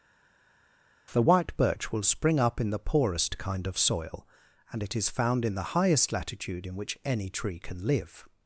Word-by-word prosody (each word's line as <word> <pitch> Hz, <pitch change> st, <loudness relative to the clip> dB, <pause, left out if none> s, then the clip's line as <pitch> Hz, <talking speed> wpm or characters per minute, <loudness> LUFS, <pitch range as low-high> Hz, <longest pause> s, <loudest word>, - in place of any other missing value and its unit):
The 120 Hz, -, +3 dB
white 175 Hz, +7 st, +4 dB
birch 130 Hz, -3 st, 0 dB
will 110 Hz, -2 st, -2 dB
spring 155 Hz, +8 st, +3 dB
up 120 Hz, -1 st, +2 dB
in 110 Hz, -4 st, -1 dB
the 105 Hz, -, -3 dB
poorest 115 Hz, -, +1 dB
kind 95 Hz, -1 st, -5 dB
of 90 Hz, -, -5 dB
soil, -, -, +1 dB, 0.5 s
and 110 Hz, -3 st, -5 dB
it 105 Hz, +4 st, -5 dB
is 105 Hz, -1 st, +2 dB
found 120 Hz, 0 st, 0 dB
in 105 Hz, -4 st, -1 dB
the 95 Hz, -, -5 dB
highest 170 Hz, -6 st, +4 dB
latitude 90 Hz, -1 st, -6 dB
in 90 Hz, -, -9 dB
which 105 Hz, +1 st, -6 dB
any 110 Hz, -8 st, -2 dB
tree 95 Hz, -3 st, -5 dB
can 90 Hz, +4 st, -10 dB
live. 145 Hz, -4 st, -2 dB
110 Hz, 185 wpm, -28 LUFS, 95-130 Hz, 0.5 s, white